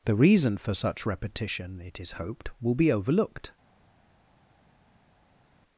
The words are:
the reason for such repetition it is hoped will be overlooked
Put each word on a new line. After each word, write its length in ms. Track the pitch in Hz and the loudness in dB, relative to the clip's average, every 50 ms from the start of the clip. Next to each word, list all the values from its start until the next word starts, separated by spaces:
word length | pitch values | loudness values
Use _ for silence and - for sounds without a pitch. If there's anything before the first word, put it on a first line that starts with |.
| _ | _
the 100 | - 107 | 0 2
reason 420 | 101 135 185 220 196 - 117 101 | 4 6 6 6 6 4 2 2
for 160 | 95 - - 98 | -2 -4 0 2
such 340 | - - 101 85 - - | 2 2 2 -2 -2 -4
repetition 760 | 113 95 - - 101 - - 113 101 - - 92 90 95 90 | -4 -4 -4 -8 -8 -6 -6 -6 -6 -6 -8 -8 -12 -12 -14
it 180 | 87 90 - - | -14 -14 -14 -8
is 140 | 90 - - | -8 -6 -6
hoped 380 | - 85 92 117 _ - - - _ | -6 -8 -10 -10 _ -12 -14 -12 _
will 140 | 117 117 123 | -2 -2 0
be 160 | 135 165 156 | 2 2 2
overlooked 600 | 120 104 92 117 160 202 214 - _ - - - _ _ _ _ _ _ _ _ _ _ _ _ _ _ _ _ _ _ _ _ _ _ _ _ _ _ _ _ _ _ _ _ _ _ _ _ _ _ _ _ _ _ _ _ _ | 2 2 0 0 0 0 0 -2 _ -16 -16 -16 _ _ _ _ _ _ _ _ _ _ _ _ _ _ _ _ _ _ _ _ _ _ _ _ _ _ _ _ _ _ _ _ _ _ _ _ _ _ _ _ _ _ _ _ _